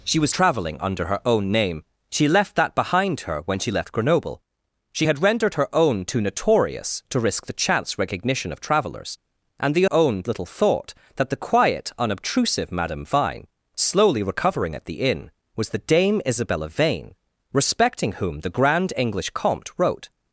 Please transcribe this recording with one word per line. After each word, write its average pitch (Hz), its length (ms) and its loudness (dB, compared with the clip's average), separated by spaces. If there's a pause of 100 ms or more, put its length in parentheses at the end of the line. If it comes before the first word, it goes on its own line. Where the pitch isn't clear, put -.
She - 160 0
was 151 160 2
travelling 107 480 0
under 90 260 -2
her 98 200 -2
own 107 260 2
name; 95 320 0 (260)
she 147 200 2
left 196 260 2
that - 200 0
behind 180 460 0
her 76 200 -4
when 98 180 -4
she 107 140 -4
left 87 180 -2
Grenoble; 117 500 0 (520)
she 156 140 0
had 151 180 2
rendered 220 320 2
her 143 180 0
own 131 320 2
too 123 160 -2
notorious 98 880 0
to 131 100 -2
risk 110 280 -2
the - 120 -10
chance - 380 -2
recognition 98 540 -2
of 71 100 -10
travellers; - 560 -4 (420)
and 139 140 0
the 175 180 4
own 127 340 4
little 101 200 -4
thought - 480 0 (220)
that 135 120 0
the - 180 -4
quiet 170 520 2
unobtrusive 110 760 -2
Madame 80 320 -4
Vine, 87 420 -2 (300)
slowly 175 460 2
recovering 95 520 0
at - 120 -10
the - 160 -6
inn, 110 280 -2 (280)
was 113 100 -4
the - 160 -6
Dame 190 420 2
Isabella 101 440 -2
Vane, 101 440 -2 (380)
respecting 143 640 0
whom 80 260 -4
the 90 160 -6
grand 151 400 2
English 107 360 -2
comte - 440 -4
wrote. - 320 -2 (240)